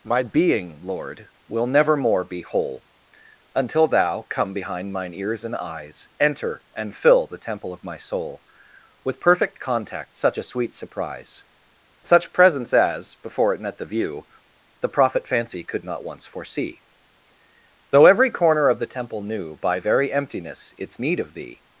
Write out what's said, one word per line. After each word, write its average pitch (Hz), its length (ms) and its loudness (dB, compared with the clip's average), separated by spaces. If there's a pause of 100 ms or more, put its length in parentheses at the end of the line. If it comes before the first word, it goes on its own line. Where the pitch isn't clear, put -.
My 120 200 0
being, 107 580 0
Lord, 80 460 -8 (200)
will 113 200 -2
nevermore 135 560 2
be 87 180 -8
whole 76 460 -4 (640)
Until 135 320 2
thou 98 420 0
come 104 240 -2
behind 95 400 -6
mine 92 220 -6
ears 104 320 -6
and 113 100 -6
eyes, 80 540 -10 (100)
Enter 131 440 -2 (100)
and 107 220 -8
fill 87 320 6
the 90 100 -12
temple 101 340 -8
of 87 120 -12
my 85 140 -8
soul 80 460 -6 (600)
With 131 160 -4
perfect 180 400 2
contact 107 560 -6
such - 240 0
a 101 40 -6
sweet 123 300 -4
surprise - 720 -8 (560)
Such - 320 2
presence 156 400 4
as, 90 400 2
before 110 400 0
it 90 80 -6
met 104 160 -6
the 92 80 -8
view, 82 400 -4 (560)
The 120 80 -2
prophet 131 380 2
fancy 117 360 -2
could 87 220 -6
not 85 180 -6
once 76 220 -10
foresee, - 560 -8 (1120)
Though 147 160 10
every 208 240 6
corner 156 380 2
of 113 100 2
the 117 80 -4
temple 117 340 -8
knew 101 360 -6
By 92 220 0
very 117 320 0
emptiness 98 680 -6
its - 180 -8
need 131 220 -2
of 78 160 -8
thee. 64 280 -14 (180)